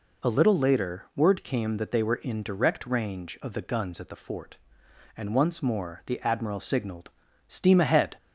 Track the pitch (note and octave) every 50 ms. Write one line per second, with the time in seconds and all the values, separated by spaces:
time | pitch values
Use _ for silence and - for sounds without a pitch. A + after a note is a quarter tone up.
0 | _ _ _ _ - B2+ A2 B2 E3 G#3+ G3+ D#3 C3 C3+ C#3 A#2 G2 F2 F2+ F#2+
1 | - _ _ C#3 D3 F#3 G3 F#3+ - - C3+ A#2+ A2 A2 A2 G#2 G#2+ - - A2+
2 | A2 G#2+ A#2+ - - C3+ A2 A2 G#2 - G2 F#2+ A#2 D#3 F3+ - - B2 B2+ A#2+
3 | A2+ G#2 F#2+ F#2 F2 E2+ - - - A#2 G2+ A2 F#2 - B2 A#2 G2+ F#2 F2 -
4 | F2+ _ F2 - - - A2 F2+ D#2+ - - _ _ _ _ _ _ - - -
5 | - - _ - G#2+ G2+ G#2+ B2+ D3 F3 - - C#3+ B2+ A2+ G#2 F#2 E2+ E2+ -
6 | _ - B2+ - - A#2+ A#2 A2 A2+ G#2+ G2+ G2 - - C#3+ B2 G#2 G2 F2+ E2+
7 | - - _ _ _ _ _ _ _ _ - - - F3+ F#3+ F3+ D#3 B2 D#3 D3
8 | G#2 - - - _ _